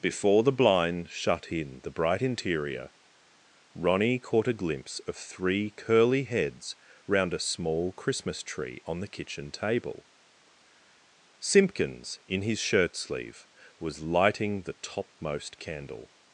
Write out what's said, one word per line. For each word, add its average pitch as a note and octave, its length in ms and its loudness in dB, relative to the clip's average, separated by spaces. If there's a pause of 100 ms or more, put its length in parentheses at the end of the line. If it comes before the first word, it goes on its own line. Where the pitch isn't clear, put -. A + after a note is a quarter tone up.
Before G2+ 400 4
the C3 100 4
blind F2+ 600 4
shut - 400 -2
in C#2+ 300 -6
the D#2+ 100 -8
bright E2+ 320 0
interior, D2+ 680 -4 (840)
Ronnie G2 420 4
caught A#2 300 2
a B2 60 0
glimpse E2 540 -4
of - 80 -8
three G2 540 -2
curly A#2+ 540 4
heads E2+ 560 -4 (280)
round F#2+ 280 2
a E2 60 -4
small E2+ 520 -2
Christmas - 500 -4
tree B1+ 440 -10
on E2+ 160 -6
the G2 80 -8
kitchen - 420 -10
table. G#2 540 -4 (1300)
Simpkins, C#2+ 920 2
in F#2+ 160 -2
his G#2+ 160 -2
shirt F#2 360 2
sleeve, B1 500 -10 (320)
was D#2 240 -8
lighting G2 640 2
the - 100 -8
topmost - 840 -8
candle. C#2 540 -12 (220)